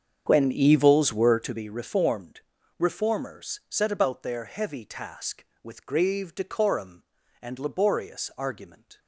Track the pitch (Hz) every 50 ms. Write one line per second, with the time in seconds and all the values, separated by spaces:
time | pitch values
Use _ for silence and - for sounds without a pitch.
0 | _ _ _ _ _ - 165 147 139 135 127 - 139 143 151 139 143 143 143 156
1 | 151 - 110 107 117 120 117 113 - - 117 110 107 104 104 120 110 - - 202
2 | 175 139 117 101 92 80 _ - _ _ _ _ _ _ _ _ 170 175 - -
3 | 214 220 226 185 127 95 78 87 - - - - _ _ - - 208 214 202 160
4 | 147 135 127 _ - 131 120 120 110 110 - 202 214 175 147 127 107 _ - -
5 | 120 90 85 - - - - - - _ _ _ _ 113 110 - _ - 131 160
6 | 175 190 196 202 196 170 _ - 185 _ - - 214 208 165 113 95 92 87 90
7 | _ _ _ _ _ _ _ _ - 123 127 117 139 147 120 180 202 208 175 120
8 | 101 87 - - - - - - 139 135 117 95 101 87 87 _ _ _ - _
9 | _